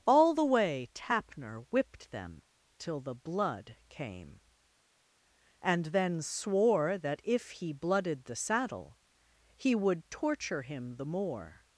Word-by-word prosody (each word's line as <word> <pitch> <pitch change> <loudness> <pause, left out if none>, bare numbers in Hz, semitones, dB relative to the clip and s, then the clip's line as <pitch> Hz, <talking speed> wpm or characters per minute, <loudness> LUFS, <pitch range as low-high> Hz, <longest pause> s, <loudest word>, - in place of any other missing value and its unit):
All 310 +6 +9
the 315 -1 +3
way 190 - +3
Tapner 130 - -3
whipped 260 +2 -1
them 85 -3 -11 0.4
till 155 -4 -5
the 130 -1 -8
blood 165 - -3
came; 90 -8 -11 1.2
and 175 -3 +2
then 175 -2 +1
swore 195 - +3
that 145 -3 -3
if 240 +1 0
he 170 -4 -7
blooded 165 -2 0
the 120 - -10
saddle, 225 - -2 0.6
he 260 -3 +3
would 190 -6 +1
torture 300 - -2
him 125 -3 -9
the 135 - -7
more. 180 +4 -5
170 Hz, 125 wpm, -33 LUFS, 135-215 Hz, 1.2 s, All